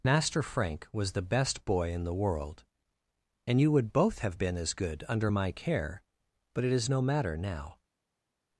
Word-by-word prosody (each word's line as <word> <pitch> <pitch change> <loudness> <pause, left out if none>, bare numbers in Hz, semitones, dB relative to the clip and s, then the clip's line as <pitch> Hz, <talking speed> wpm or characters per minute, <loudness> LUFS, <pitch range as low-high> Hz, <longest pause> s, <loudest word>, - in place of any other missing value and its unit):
Master 155 +4 +4
Frank 85 - -3
was 100 -3 -2
the 100 - -2
best 120 +9 0
boy 85 -2 0
in 85 0 -4
the 85 - -3
world, 85 -6 -3 0.8
and 125 +2 +4
you 150 +2 +7
would 120 -7 +4
both 220 - +4
have 100 -6 -4
been 90 -2 -1
as 85 -1 -1
good 80 -5 -5
under 110 -2 +1
my 100 -3 0
care, - - -3 0.5
but 120 - -1
it 125 - +2
is 130 0 +2
no 135 -1 +3
matter 130 - 0
now!" 85 -5 -7
100 Hz, 180 wpm, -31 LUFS, 85-130 Hz, 0.8 s, you